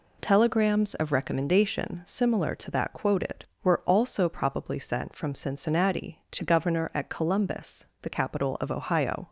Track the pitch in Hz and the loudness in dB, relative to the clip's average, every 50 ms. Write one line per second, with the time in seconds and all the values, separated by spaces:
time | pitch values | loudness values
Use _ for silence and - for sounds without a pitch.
0 | _ _ _ _ - - 196 202 233 226 - 226 214 214 208 208 214 - - - | _ _ _ _ 2 4 6 6 6 4 4 2 2 4 2 2 0 0 0 -4
1 | 156 147 147 135 - - 135 135 139 143 180 196 208 202 - - - - - 175 | -2 0 0 -2 0 -2 -2 -2 0 4 4 4 4 2 0 -4 -4 -4 -6 -8
2 | 175 - - - 247 240 233 208 160 - - - - - 147 135 98 - - - | -8 -6 -2 0 2 2 2 2 0 -2 -2 -4 -6 -4 -2 -2 -2 -2 -6 -2
3 | - 202 208 175 - - - - - _ _ _ - 185 175 - - - 185 208 | 0 0 2 2 0 -4 -6 -8 -14 _ _ _ 2 2 2 2 4 2 4 4
4 | 247 - - - 185 165 - - - 135 - 143 139 - 139 139 - - 120 127 | 2 0 0 0 0 0 0 -2 -2 -2 -2 -4 -6 -4 -6 -6 -4 -4 -4 -4
5 | 135 - - - - 143 135 - - 139 139 - - 156 151 170 185 196 180 - | -4 -6 -8 -6 -6 -4 -4 -4 -4 -4 -4 -4 -2 0 2 2 2 2 0 -2
6 | - - 160 _ _ _ - - 165 - 170 165 160 175 165 165 165 - - 156 | -6 -8 -14 _ _ _ -6 -6 2 2 2 4 4 2 0 0 -2 -2 -4 -6
7 | - _ - - 160 165 185 208 208 180 - - - - - - - _ _ _ | -6 _ -4 -2 0 0 2 0 0 -2 -4 -8 -6 -8 -10 -10 -10 _ _ _
8 | - - - - 135 135 - 147 143 135 - - - 143 135 135 - - 170 160 | -10 -6 -4 -2 -4 -2 -2 -2 -2 -2 -2 -2 -4 -2 -2 -4 -2 0 0 2
9 | 139 - - - 185 - | 2 0 -2 -6 -8 -12